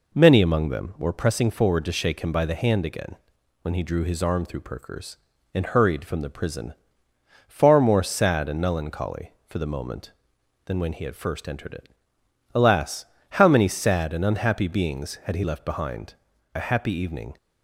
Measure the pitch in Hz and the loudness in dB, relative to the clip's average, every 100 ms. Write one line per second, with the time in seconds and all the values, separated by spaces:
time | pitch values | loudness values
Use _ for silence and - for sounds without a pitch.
0 | _ 143 160 123 87 80 78 57 52 - | _ 6 8 8 6 2 0 -4 -8 -6
1 | 82 - 120 - 117 - 107 85 78 - | -6 0 0 2 -2 2 2 2 -2 -4
2 | 85 76 85 80 80 82 120 107 82 - | -4 -4 -4 -2 -2 -2 0 0 -2 -8
3 | - - _ _ _ _ 87 87 82 85 | -14 -18 _ _ _ _ -6 -4 -2 -2
4 | 82 82 87 87 85 - - - - - | -2 -2 0 0 -4 -10 -12 -14 -12 -14
5 | - - _ _ _ 95 95 123 107 76 | -14 -20 _ _ _ -6 0 2 2 0
6 | - 82 71 - 87 67 58 - _ _ | -6 -6 -8 -6 -8 -6 -12 -14 _ _
7 | _ _ _ _ _ - 147 151 120 101 | _ _ _ _ _ 4 6 8 6 4
8 | 87 - 101 80 73 76 90 82 76 - | 2 0 0 2 -2 -2 0 -2 -6 -8
9 | 50 50 - _ _ 87 76 71 62 53 | -8 -8 -14 _ _ -6 -4 -6 -6 -10
10 | - _ _ _ _ _ - 92 82 78 | -14 _ _ _ _ _ -6 -4 -4 -6
11 | 69 - - 78 - 71 - - _ _ | -10 -8 -8 -8 -10 -12 -12 -16 _ _
12 | _ _ _ _ _ 120 120 92 69 - | _ _ _ _ _ 2 4 4 0 -10
13 | - _ _ - 190 135 95 - 110 90 | -16 _ _ 4 6 6 4 0 0 0
14 | 80 85 98 107 117 104 92 98 85 67 | -2 -2 -2 0 -2 0 -2 0 -2 -4
15 | 73 - - 87 87 76 - - 73 57 | -10 -10 -8 -4 -4 -4 -8 -6 -6 -8
16 | - _ _ _ _ - - 123 110 87 | -12 _ _ _ _ -12 -4 -2 -2 -4
17 | 90 76 57 - _ _ | -6 -8 -12 -16 _ _